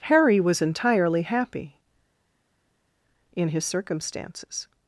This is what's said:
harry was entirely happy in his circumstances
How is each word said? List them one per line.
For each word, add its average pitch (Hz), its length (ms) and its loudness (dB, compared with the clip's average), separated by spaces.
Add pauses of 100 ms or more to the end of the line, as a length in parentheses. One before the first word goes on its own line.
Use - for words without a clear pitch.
harry 285 340 6
was 175 240 2
entirely 170 580 2
happy 175 560 -6 (1600)
in 170 160 -2
his 156 160 -2
circumstances - 1000 -8 (200)